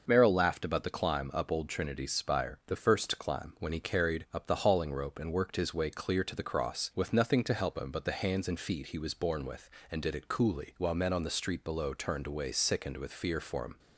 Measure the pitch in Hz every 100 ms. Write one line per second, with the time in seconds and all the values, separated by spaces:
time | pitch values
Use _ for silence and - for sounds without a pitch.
0 | - 120 117 90 87 - 78 80 80 -
1 | 85 73 67 - 85 80 76 - 76 65
2 | 65 - - 71 64 - - 92 - 104
3 | - - - 76 80 - 82 82 - 95
4 | 82 80 - 80 - 90 107 92 80 69
5 | 69 - 80 87 92 - 85 82 78 -
6 | - 92 - - 78 76 60 - - -
7 | 92 113 113 131 - 107 92 - 67 71
8 | - - 98 95 92 82 - 85 - 82
9 | 78 - 87 78 67 62 - - - 82
10 | 78 73 - - 117 73 - - 87 85
11 | 92 90 80 - - 85 - 80 73 -
12 | - 76 71 73 69 - - 101 - 67
13 | 69 - 90 80 - 69 58 - -